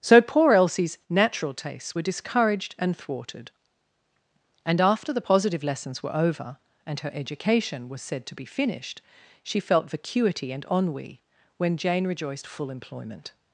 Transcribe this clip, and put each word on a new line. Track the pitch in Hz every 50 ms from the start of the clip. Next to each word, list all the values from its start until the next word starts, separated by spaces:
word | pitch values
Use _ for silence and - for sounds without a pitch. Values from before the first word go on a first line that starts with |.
| -
So | - 226 233
poor | 233 - - 302 330 311 226
Elsie's | 185 185 170 - - 175 160 - _ _ _
natural | 170 190 214 233 - - - 143 131
tastes | - - 147 135 127 - -
were | - 170
discouraged | 160 185 180 - _ - - 247 226 214 208 190 - - - -
and | 180 185 170
thwarted; | - - - 139 120 120 - - - 113 - _ _ _ _ _ _ _ _ _ _ _ _ _ _ _ _ _ _ _ _ _ _ _
and | 165 170 170
after | 185 190 214 220 - -
the | 277 240 -
positive | - 190 196 190 214 175 151 147
lessons | 143 139 - - 135 127 - -
were | - -
over, | 156 160 170 156 - 131 120 143 _ _ _ _ _ _
and | 160 147 135
her | - 147 -
education | 147 139 - 151 _ - 214 226 233 - - - 127 123
was | 123 135 131
said | - - 151 131 120
to | - -
be | - 135
finished, | - - - 285 240 156 - - - - - _ _ _ - - - _ _
she | _ - - 208
felt | - - 180 160 156 156
vacuity | - 147 - - - 247 240 196 170 - - 127
and | 131 139 - -
ennui | 180 185 190 175 143 135 131 135 131 _ _ _ _ _ _ _ _
when | _ 175 175 170
Jane | 156 - 180 175 185 185
rejoiced | 185 180 - 156 143 139 135 -
full | - - - 151 135
employment. | 131 127 - - 135 123 123 110 107 80 - - _ _ _ _